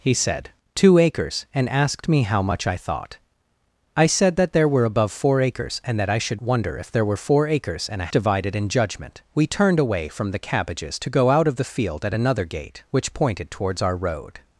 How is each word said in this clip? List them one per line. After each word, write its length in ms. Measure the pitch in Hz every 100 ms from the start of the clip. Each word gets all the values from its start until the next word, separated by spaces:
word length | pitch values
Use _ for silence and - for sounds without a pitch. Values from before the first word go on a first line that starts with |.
He 140 | 135
said, 340 | 123 - 73 - _ _
two 240 | - 196 175
acres: 480 | 165 - 113 - -
and 160 | 139 123
asked 400 | 131 143 - -
me 140 | 151
how 180 | 101 107
much 240 | 95 87
I 100 | -
thought. 440 | 90 - 82 - - _ _ _ _ _ _ _
I 120 | - 160
said 280 | - 190
that 160 | 170 180
there 160 | 165 156
were 180 | 135
above 260 | 117 107 107
four 300 | - 143 135
acres, 380 | 131 - - -
and 160 | - 110
that 100 | 98
I 80 | 110
should 240 | - 107
wonder 380 | 120 123 107 -
if 120 | -
there 140 | 117
were 120 | 104 101
four 300 | - 143 151
acres 400 | 151 - 82 -
and 140 | 104
a 120 | 87
divided 480 | 131 107 98 98 104
in 140 | 101
judgment, 540 | 127 107 - 73 - _
we 140 | - 156
turned 320 | - 202 170
away 280 | 131 95 78
from 220 | - 104
the 100 | 98
cabbages 600 | - 117 90 85 73 -
to 100 | 139
go 220 | 139 127
out 160 | 147 156
of 80 | 127
the 80 |
field 420 | 127 - 98 78 104
at 80 |
another 320 | 110 123 117 85
gate, 380 | 80 - - _
which 220 | 135 - -
pointed 340 | 143 98 87
towards 320 | - 95 92
our 160 | 98 90
road. 420 | 90 78 - - _